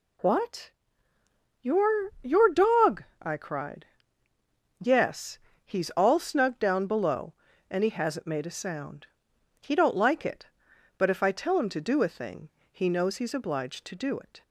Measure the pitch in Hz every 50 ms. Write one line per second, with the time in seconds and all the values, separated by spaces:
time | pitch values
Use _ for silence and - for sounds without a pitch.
0 | _ _ _ _ - 180 226 370 466 480 - - - - _ _ _ _ _ _
1 | _ _ _ _ _ _ _ _ _ _ _ _ _ 247 311 381 415 427 440 427
2 | 392 403 - - - 247 294 392 453 415 294 302 381 453 466 466 453 370 208 -
3 | - _ _ _ - 165 151 147 - - 156 139 143 - - - - _ _ _
4 | _ _ _ _ _ _ _ _ _ _ _ _ _ _ _ _ 185 233 262 247
5 | 175 - 160 - - - - _ _ _ _ _ _ _ - 190 165 - - 170
6 | 185 226 294 339 - - - 294 254 262 240 _ 220 196 185 190 196 185 214 220
7 | 196 156 135 - - 160 _ _ _ _ _ _ _ _ - 190 214 220 - 190
8 | 156 160 147 165 - 165 156 151 147 170 - - - 190 165 147 143 147 143 147
9 | - _ _ _ _ _ _ _ _ _ _ _ _ - 294 339 339 254 - 180
10 | 208 254 320 - - - - _ - _ _ _ _ _ _ _ _ _ _ _
11 | 190 180 185 - 190 196 190 - - 311 381 359 247 196 - 156 156 - 269 302
12 | 220 165 - - 127 104 92 - 156 - _ _ _ _ _ - 185 180 175 175
13 | 180 190 202 - 247 233 - 269 226 185 147 135 131 127 - - _ - 190 180
14 | 262 277 226 - - _ - - _ _